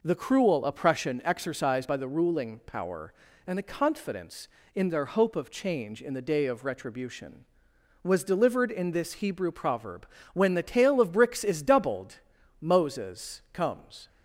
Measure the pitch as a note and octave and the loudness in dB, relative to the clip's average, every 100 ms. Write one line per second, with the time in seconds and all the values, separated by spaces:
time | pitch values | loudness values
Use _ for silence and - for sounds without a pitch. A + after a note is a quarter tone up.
0 | D#3 F3 - C4+ A#3 D3+ B2+ - F3 D3 | -2 -4 2 4 6 4 0 2 2 2
1 | D#3 B2 - F3 F3+ D3 C#3+ C3 C3 C#3 | -2 -2 -2 -4 -6 -2 0 0 -2 -4
2 | C3 D3+ F3 D#3+ A#2 A2 - A2+ F2 E2+ | -2 0 0 0 -4 -10 -12 -8 -8 -8
3 | D#2 _ _ _ - F#3 G3 - D4 D#4 | -12 _ _ _ -8 -8 -8 -2 -2 -2
4 | - G2+ E2 - - _ _ - F#3+ D#3+ | -8 -10 -12 -16 -18 _ _ -2 0 0
5 | C#3 A3 A3+ F#3 C3 - G3 D#3+ G#2 G#2+ | -2 2 2 0 -8 -8 -6 -4 -6 -12
6 | C#3+ C3 B2+ D3+ C#3 A#2 C3+ B2 B2+ A#2 | -8 -8 0 0 0 -2 -6 -6 -10 -8
7 | B2 - - - _ _ _ _ _ _ | -10 -10 -18 -20 _ _ _ _ _ _
8 | F3+ F#3 F#3 F#3+ B3 B3 B3 - F3+ E3+ | 0 0 2 4 4 4 -2 -2 -2 -2
9 | D#3+ - G3+ F3+ F3+ - D#3+ A#2+ A2+ F2 | -6 -6 -6 -2 -6 -2 -4 -4 -6 -14
10 | - - - - F#3+ F3 E3+ B3 C4 C4+ | -16 -20 -10 0 2 2 0 4 4 6
11 | G3+ F#3 A#3+ - G3+ D#3+ C#3+ C4+ D#3+ F#2+ | 2 4 4 4 -2 -2 4 4 4 -6
12 | F#2+ - _ _ _ _ D#3 F3+ D3+ B2+ | -10 -20 _ _ _ _ 4 4 4 -4
13 | F#2+ F#2 - - _ - D#3+ D#2+ - - | -10 -10 -14 -16 _ -4 -4 -4 -14 -20
14 | - _ | -20 _